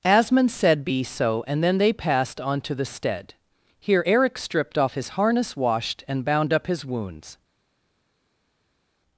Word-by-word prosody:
Asmund 235 +6 +5
said 160 -10 +2
be 130 -1 -1
so, 115 -1 -2
and 145 +4 -2
then 180 +2 +3
they 210 +3 +4
passed 130 - -1
on 140 +1 -2
to 145 - -5
the 135 -1 -4
stead. 115 0 -6 0.4
Here 195 -4 +2
Eric 235 +7 +3
stripped 155 -2 -3
off 135 -4 +1
his 135 +5 -8
harness, 225 -1 +1
washed, 115 -3 -2
and 135 -2 -4
bound 150 +1 +1
up 155 - +1
his 175 -6 -3
wounds. 100 - -9
150 Hz, 155 wpm, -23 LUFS, 130-195 Hz, 0.4 s, Asmund